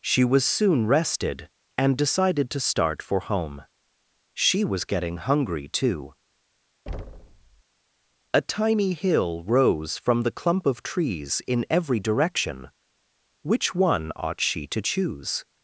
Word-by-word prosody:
She 125 - +3
was 135 +2 +4
soon 160 - +3
rested 150 +6 0 0.3
and 135 0 +3
decided 145 0 +2
to 140 - -4
start 130 - +1
for 95 -1 -2
home. 80 -8 -5 0.7
She - - +3
was 95 -2 -3
getting 85 -3 -2
hungry, 95 - -1
too. - - -2 2.2
A - - +6
tiny 215 -3 0
hill 145 - 0
rose 95 -8 +2
from 120 -1 +1
the 120 - -2
clump 175 -1 0
of 125 -3 0
trees 85 - -2
in 120 -2 -1
every 160 -9 +1
direction, 110 - -1 0.7
which - - 0
one 105 - +1
ought - - -5
she 75 - 0
to 110 - -3
choose? 110 - -2
125 Hz, 125 wpm, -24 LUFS, -, 2.2 s, A